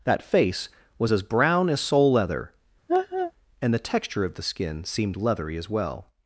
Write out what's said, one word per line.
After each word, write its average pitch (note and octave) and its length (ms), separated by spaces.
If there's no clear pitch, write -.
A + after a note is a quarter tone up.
That A#2 200
face A2+ 460
was A2+ 140
as G#2 120
brown D#3+ 460
as D3 120
sole C#3+ 320
leather, F2 420
and A#2+ 140
the A#2 60
texture - 440
of F2+ 120
the - 80
skin D#2+ 400
seemed G2 340
leathery F#2+ 400
as E2+ 140
well. F#2+ 420